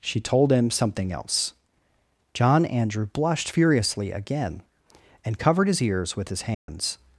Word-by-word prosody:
She 115 - -3
told 130 +5 +3
him 120 -2 +4
something 100 -6 -1
else. 80 - -1 0.8
John 135 +7 +5
Andrew 110 -5 -2
blushed 155 +8 -2
furiously 120 - +2
again, 135 +9 -6 0.6
and 110 -2 -5
covered 185 - +3
his 185 -7 +2
ears 95 -7 -2
with 100 -2 -6
his 95 -1 -5
hands. 110 -1 -5
115 Hz, 140 wpm, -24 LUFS, 100-145 Hz, 0.8 s, John